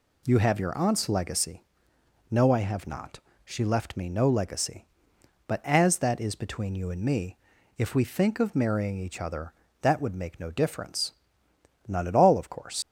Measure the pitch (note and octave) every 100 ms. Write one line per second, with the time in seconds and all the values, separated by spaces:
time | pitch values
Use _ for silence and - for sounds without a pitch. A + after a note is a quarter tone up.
0 | _ _ - B2 A2 G2+ F#2 - F#3+ G#3+
1 | - G2 F2 F#2 - F2 _ _ _ _
2 | _ _ _ A2+ B2+ A#2+ G2 G2+ - C3+
3 | - - _ _ - - G#2+ A2+ - -
4 | F2+ F#2 C3+ A#2 F#2+ - - - _ _
5 | _ _ _ _ - C3 C#3 D3+ F3+ -
6 | B2 A#2+ A2 - G#2+ - G2 F#2+ F#2 F2
7 | A#2 C3+ F2+ - _ _ _ - A#2 C3+
8 | A#2 - G3+ A3 A3+ C#3+ A#2 G#2+ G2+ G2
9 | F#2 - F2 D#2+ E2 _ _ _ C3 D3+
10 | C3+ F#2 E2+ - E2 F2 D3+ - - -
11 | - _ _ _ _ _ _ _ - F#2
12 | F2 G#2+ F#3 A#2+ - - - - -